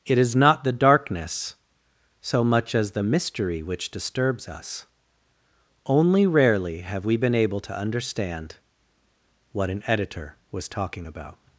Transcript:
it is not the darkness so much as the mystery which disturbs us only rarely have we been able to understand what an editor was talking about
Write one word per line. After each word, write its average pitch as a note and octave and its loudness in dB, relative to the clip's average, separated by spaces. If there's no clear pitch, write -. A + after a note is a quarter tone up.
it C3 2
is B2 2
not D3 4
the C3 0
darkness B2 2
so B2 0
much A#2 2
as G#2+ 0
the G#2 -2
mystery G2+ -2
which F2+ -6
disturbs B2+ -4
us - -14
only F3 4
rarely G#2 4
have F#2+ -6
we A2+ 2
been A#2+ 0
able G#2 0
to G2 -10
understand G2 -6
what G2 -2
an G2 -6
editor F#2+ -2
was F#2+ -8
talking F#2 -8
about D#2 -14